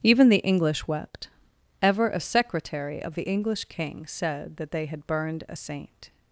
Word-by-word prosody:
Even 240 +3 +9
the 205 - +8
English 175 -6 +1
wept, 155 -1 -6 0.5
ever 200 +4 +5
a 180 - -3
secretary 155 -9 -1
of 165 - -7
the 170 - -4
English 205 +3 -2
king 155 -1 -7
said 155 -1 -5
that 155 -2 -8
they 155 -2 -3
had 150 -1 -10
burned 160 0 -3
a 170 - -10
Saint. 145 -2 -11
165 Hz, 170 wpm, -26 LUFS, 155-200 Hz, 0.5 s, Even